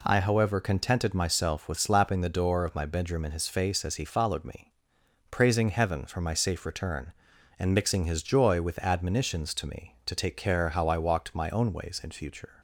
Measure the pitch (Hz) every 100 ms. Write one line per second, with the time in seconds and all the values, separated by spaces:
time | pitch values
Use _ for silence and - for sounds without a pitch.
0 | - 98 98 104 107 98 - 98 - 123
1 | 107 95 85 - 87 78 - 82 - 101
2 | 101 95 87 90 87 87 85 78 76 87
3 | 87 85 78 80 - - 92 98 78 -
4 | 78 113 113 78 - - - _ _ _
5 | _ _ _ - 123 117 110 107 107 76
6 | - - 85 80 - 87 - - 95 73
7 | 67 - _ _ _ _ 92 98 - 98
8 | 82 80 - 135 120 87 85 - 95 90
9 | 90 110 - 87 76 - 71 - - _
10 | - 90 90 - 104 87 85 85 80 82
11 | 82 82 - 82 80 107 117 80 - -
12 | 82 - 73 - - -